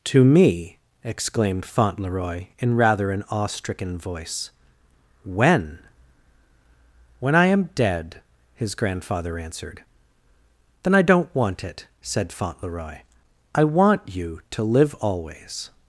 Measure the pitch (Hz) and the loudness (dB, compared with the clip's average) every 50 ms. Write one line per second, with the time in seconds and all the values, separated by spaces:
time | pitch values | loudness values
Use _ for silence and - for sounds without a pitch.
0 | _ - - 135 127 131 143 175 190 131 87 85 85 - _ _ _ _ _ _ | _ 4 4 6 6 6 6 6 4 4 2 -2 -10 -14 _ _ _ _ _ _
1 | - 117 107 - - - - 120 107 98 92 92 - - - - 110 101 92 104 | -12 -12 -10 -8 -8 -6 -2 0 0 0 -2 -4 -8 -4 0 0 0 2 0 -6
2 | 98 90 92 92 90 90 87 90 92 _ _ - 127 120 120 117 117 110 110 98 | -8 -6 -6 -6 -6 -6 -8 -8 -12 _ _ -4 -2 0 2 4 4 4 4 2
3 | 101 98 98 98 101 - 107 107 104 101 - - - - 92 - 98 90 90 85 | 0 -2 -2 -4 -4 -4 -4 -4 -4 -4 -6 -8 -8 -8 -8 -8 -8 -8 -8 -8
4 | - 95 87 82 82 - - - - - _ _ _ _ _ _ _ _ _ _ | -8 -10 -10 -10 -10 -10 -10 -10 -10 -12 _ _ _ _ _ _ _ _ _ _
5 | _ _ _ _ _ 98 90 98 117 160 180 123 80 76 76 - - - _ _ | _ _ _ _ _ -8 0 2 4 4 4 2 0 -6 -14 -18 -20 -20 _ _
6 | _ _ _ _ _ _ _ _ _ _ _ _ _ _ _ _ _ _ _ _ | _ _ _ _ _ _ _ _ _ _ _ _ _ _ _ _ _ _ _ _
7 | _ _ _ _ 123 135 151 170 180 185 196 202 185 160 _ - 120 98 87 85 | _ _ _ _ -2 2 4 4 4 4 4 2 0 -2 _ 0 2 2 2 -2
8 | 78 85 - - _ _ _ _ _ _ _ _ 117 101 - - 117 98 92 92 | -6 -10 -16 -20 _ _ _ _ _ _ _ _ -6 -6 -4 -4 -4 -4 -4 -6
9 | - - 104 87 85 85 82 82 82 80 - - - - - - _ _ _ _ | -6 -6 -6 -4 -4 -6 -8 -8 -10 -10 -12 -12 -14 -14 -16 -18 _ _ _ _
10 | _ _ _ _ _ _ _ _ _ _ _ _ _ _ _ _ - - 190 196 | _ _ _ _ _ _ _ _ _ _ _ _ _ _ _ _ 0 4 4 4
11 | 180 196 185 175 160 - - 135 120 98 92 - - 92 - - - _ _ _ | 6 6 4 4 4 0 -2 0 0 0 -2 -6 -10 -12 -12 -16 -20 _ _ _
12 | - - - 110 98 87 - - 101 87 - _ - 90 85 85 80 78 76 - | -12 -4 -4 -4 -4 -4 -6 -6 -6 -6 -6 _ -10 -10 -8 -8 -10 -12 -14 -16
13 | _ _ _ _ _ _ _ _ _ _ - 143 156 151 151 175 190 208 208 190 | _ _ _ _ _ _ _ _ _ _ 0 2 2 2 4 4 4 4 4 0
14 | - - 92 92 85 85 80 78 _ _ - - 110 107 113 135 151 147 143 - | -2 -10 -8 -6 -6 -6 -8 -12 _ _ -6 -4 -2 2 6 4 4 4 2 -2
15 | - 107 95 87 80 78 - - - - - - - - _ _ _ | -2 -2 -2 -2 -6 -10 -14 -18 -16 -14 -14 -14 -14 -14 _ _ _